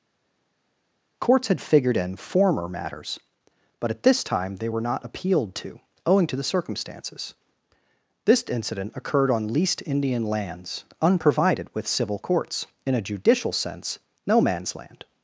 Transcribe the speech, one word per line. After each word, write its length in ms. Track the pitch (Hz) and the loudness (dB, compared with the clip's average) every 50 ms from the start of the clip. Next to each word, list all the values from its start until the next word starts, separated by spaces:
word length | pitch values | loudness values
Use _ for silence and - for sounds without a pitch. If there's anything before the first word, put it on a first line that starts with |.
| _ _ _ _ _ _ _ _ _ _ _ _ _ _ _ _ _ _ _ _ _ _ _ _ | _ _ _ _ _ _ _ _ _ _ _ _ _ _ _ _ _ _ _ _ _ _ _ _
Courts 280 | - - 254 254 - | 4 4 4 4 4
had 140 | - 185 143 | 2 -2 -2
figured 360 | - - - 147 123 127 117 | 2 4 4 6 6 4 0
in 180 | 104 90 92 92 | 0 0 -2 -6
former 540 | - - - - 180 196 196 151 95 85 87 | -10 -12 0 2 4 4 4 2 0 -2 -4
matters, 500 | 90 87 87 76 73 76 73 - - - _ _ _ _ _ _ _ _ _ _ _ _ | -6 -6 -6 -6 -8 -10 -10 -12 -12 -12 _ _ _ _ _ _ _ _ _ _ _ _
but 120 | 120 113 | -4 -4
at 120 | 113 - - | -4 4 4
this 200 | 254 254 - - | 4 4 4 0
time 340 | - - 92 92 95 98 | -2 -2 -2 -2 -4 -6
they 120 | 92 113 | -6 -4
were 140 | 113 110 113 | -2 -2 -2
not 260 | 113 120 127 - - | -2 -2 -4 -4 -6
appealed 500 | 120 - - - 190 190 156 113 95 - | -10 -12 -6 -2 2 2 2 0 -2 -6
to, 240 | - - 95 - - _ _ _ _ _ | -10 -10 -10 -12 -14 _ _ _ _ _
owing 200 | - 190 202 180 | 4 4 4 4
to 80 | 151 - | 2 0
the 80 | 131 139 | -4 -4
circumstances. 920 | - - 185 - - 104 - - - - - - - - - - - - _ _ _ _ _ _ _ _ _ _ _ _ _ _ _ _ _ _ | -2 -2 -2 -2 -2 -6 -6 -8 -10 -12 -12 -14 -14 -14 -12 -14 -16 -16 _ _ _ _ _ _ _ _ _ _ _ _ _ _ _ _ _ _
This 180 | - 247 - - | 4 4 4 4
incident 500 | - 123 120 110 - 110 98 95 104 - | -4 -4 -4 -4 -4 -6 -6 -6 -6 -8
occurred 360 | 131 - - - 139 135 131 | -10 -6 0 2 2 2 2
on 200 | 123 113 107 107 | 2 0 0 0
leased 300 | 113 143 190 180 - - - | 0 0 0 0 -2 -6 -4
Indian 380 | 156 139 143 139 135 123 120 113 | -2 -2 0 0 0 -2 -2 -2
lands 640 | 107 107 107 101 90 85 87 92 - - - - _ - _ | -2 -2 -2 -4 -6 -8 -12 -12 -12 -12 -14 -14 _ -6 _
unprovided 680 | 156 175 190 175 - 156 123 147 160 185 147 - 85 - _ | 2 2 2 4 4 2 2 4 2 2 0 0 -4 -6 _
with 140 | 113 107 | -6 -6
civil 320 | - - - 120 98 104 | -4 -2 -2 -2 -2 -2
courts, 500 | 101 - - 180 160 113 - - - - _ _ _ _ | -6 -2 -2 -2 -2 -2 -4 -10 -10 -10 _ _ _ _
in 80 | 135 131 | -2 -2
a 80 | 120 | -2
judicial 500 | 101 - 104 95 - 214 254 - - 98 | -2 -4 -8 2 4 4 4 4 0 -4
sense, 460 | 87 - - 87 85 87 - - - - _ _ _ _ _ | -4 -4 -6 -6 -8 -8 -10 -10 -10 -10 _ _ _ _ _
"No 140 | 185 214 240 | 2 4 4
Man's 360 | 170 107 90 85 92 - - | 4 4 0 -2 -4 -8 -10
Land." 300 | - 60 - - _ - _ _ _ | -10 -14 -16 -18 _ -20 _ _ _